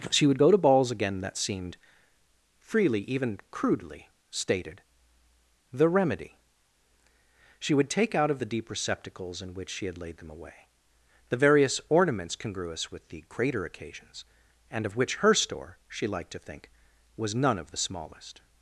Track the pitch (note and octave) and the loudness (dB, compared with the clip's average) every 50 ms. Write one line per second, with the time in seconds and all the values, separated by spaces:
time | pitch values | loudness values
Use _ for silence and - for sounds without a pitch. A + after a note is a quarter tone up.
0 | - - - - D3+ C#3+ C3+ C3 C#3+ E3 G#3 G3 E3 C#3+ C3+ C3 C3+ A#2+ B2 G2+ | -2 0 2 4 4 4 6 6 8 6 8 8 6 6 6 6 4 2 -2 -2
1 | G#2+ G2 G2 F#2+ F#2+ G2 - - - - G#2 F#2 F2+ F2+ E2 _ _ _ _ _ | -2 -2 -2 -4 -6 -6 -6 -6 -6 -4 -4 -6 -8 -10 -12 _ _ _ _ _
2 | _ _ _ _ _ _ _ _ _ _ _ _ _ - - A3+ G3+ D3 A2+ G#2 | _ _ _ _ _ _ _ _ _ _ _ _ _ -2 2 2 4 4 2 0
3 | G#2 A#2 C3 C3 C3 A#2+ G2+ - _ _ - - - B3+ D#3+ - F2+ D2+ D2 D#2 | -2 -2 -4 -2 -2 -2 -4 -6 _ _ -8 -4 0 0 0 0 -2 -14 -16 -18
4 | - _ _ _ _ _ - - - - G#2+ F#2 E2+ D#2+ F#2 - _ _ _ _ | -18 _ _ _ _ _ -10 -8 -2 -2 -2 -2 -2 -10 -16 -18 _ _ _ _
5 | _ _ _ _ _ _ _ _ _ _ _ _ _ _ - B2+ D3+ E3+ E3+ G3 | _ _ _ _ _ _ _ _ _ _ _ _ _ _ 0 2 2 4 4 2
6 | F#3+ D3 G2+ D#2 D#2 - _ _ _ _ _ _ _ _ _ _ _ _ _ _ | 2 2 -2 -4 -8 -16 _ _ _ _ _ _ _ _ _ _ _ _ _ _
7 | _ _ _ _ _ _ _ _ _ _ _ _ - - D3+ C#3 C#3+ C3+ - G3 | _ _ _ _ _ _ _ _ _ _ _ _ -2 2 4 4 4 2 2 0
8 | A3+ A3+ - D3+ D3+ D3+ D3 B2+ A#2+ G#2+ A2+ A2+ A2 - G#2+ - - - G2+ - | 0 2 2 0 2 2 0 -2 -4 -4 -4 -6 -4 -6 -8 -6 -4 -4 -4 -4
9 | - F#2+ _ - F#2+ F2+ F2 E2+ F#2+ F2+ F2+ F#2 F2+ - - - G#2 F#2 F2 E2+ | -6 -16 _ -10 -10 -10 -10 -10 -12 -12 -10 -10 -10 -10 -10 -8 -8 -8 -8 -8
10 | F2 E2+ E2 - E2+ D#2+ D#2 E2 D#2+ C#2+ - - _ _ _ _ _ _ _ _ | -12 -12 -12 -14 -16 -16 -16 -16 -16 -18 -18 -20 _ _ _ _ _ _ _ _
11 | _ _ _ _ _ _ B2 A#2+ C#3+ C#3+ D3 D3 C#3 B2 - - - _ D3 E3+ | _ _ _ _ _ _ 0 4 6 6 8 8 6 4 2 -6 -2 _ 4 4
12 | F#3+ E3+ A#2+ G2 E2+ E2+ - _ - A#2 F2+ F#2+ F2+ E2+ E2 D#2+ - - - D#2+ | 4 4 0 -4 -6 -8 -10 _ -8 -8 -6 -6 -8 -8 -6 -8 -8 -10 -10 -16
13 | _ _ - D#2+ - _ - - A#2 C#3 C#3 G#2+ F2 - - - E2 D2+ - - | _ _ -16 -16 -16 _ -4 -2 -2 0 0 -4 -6 -6 -10 -14 -16 -16 -16 -18
14 | - _ - - - _ _ _ _ _ _ _ _ _ - A2+ G#2+ G#2 G2 A#2+ | -20 _ -20 -20 -20 _ _ _ _ _ _ _ _ _ -6 -4 -4 -4 -2 -2
15 | C3 - - - - G#3+ G#3+ - - - - C#2+ C2+ F2 - _ _ _ - - | -2 -2 0 4 4 4 6 4 2 -2 -6 -10 -10 -14 -18 _ _ _ -6 -4
16 | - G#2+ G2+ F2 E2 _ - F2+ _ - D#2 - - _ _ _ _ _ _ _ | -4 -2 -2 -4 -6 _ -14 -14 _ -14 -16 -16 -18 _ _ _ _ _ _ _
17 | _ _ _ - A2+ G#2+ G#2 A#2+ C#3 C3+ A2 F2 D#2 - - - - - F#2+ F2 | _ _ _ -6 -6 -2 0 2 2 2 2 0 -4 -10 -8 -8 -6 -6 -6 -10
18 | D#2 - - - - - - - _ _ _ _ | -10 -12 -16 -20 -20 -20 -20 -20 _ _ _ _